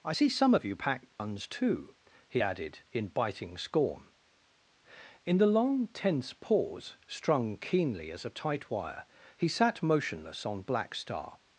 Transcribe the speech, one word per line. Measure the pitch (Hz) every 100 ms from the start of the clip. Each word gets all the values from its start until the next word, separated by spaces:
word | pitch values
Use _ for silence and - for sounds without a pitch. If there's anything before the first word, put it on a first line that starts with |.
"I | 160
see | 160 294
some | - 269
of | 214
you | 101 98
pack | - 127 -
guns, | - 107 101 -
too!" | - 254 131 69 _ _ - _
he | 123
added, | 101 92 78 - _
in | 117 101
biting | - 110 - 90 90
scorn. | - 160 123 69 - _ _ _ _ _ _ _ _ - - -
In | - 185
the | 208
long, | 220 254 269 226
tense | - 196 147 127
pause, | - - 208 80 85 - - -
strung | - - 143 113 101
keenly | - 185 156 95 78
as | 82
a | 117
tight | - 156 147 -
wire, | 110 80 - - - - _
he | 170
sat | - 233 -
motionless | 160 156 - 80 80 78
on | 107 101
Black | 95 120 - -
Star. | - 82 - - _